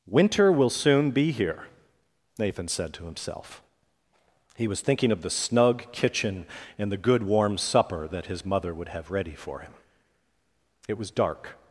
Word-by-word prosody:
"Winter 200 +1 +5
will 135 -8 +4
soon 140 +3 +4
be 140 +5 +2
here," 120 -8 -3 0.7
Nathan 95 -4 -4
said 80 - -4
to 85 - -13
himself. 80 - -11 0.9
He 115 - -2
was 100 -3 -3
thinking 135 -3 +2
of 100 -6 -1
the - - -7
snug 120 0 +3
kitchen 110 -8 -1 0.3
and 105 -1 -4
the 100 - -3
good 120 +3 +3
warm 105 0 +2
supper 80 -2 +1
that 90 -1 -8
his 90 0 -8
mother 95 -3 -2
would 85 +1 -11
have 85 +1 -11
ready 95 -6 -4
for - - -12
him. - - -18 1.2
It - - -4
was - - -8
dark. - - -3
105 Hz, 165 wpm, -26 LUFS, 90-125 Hz, 1.2 s, Winter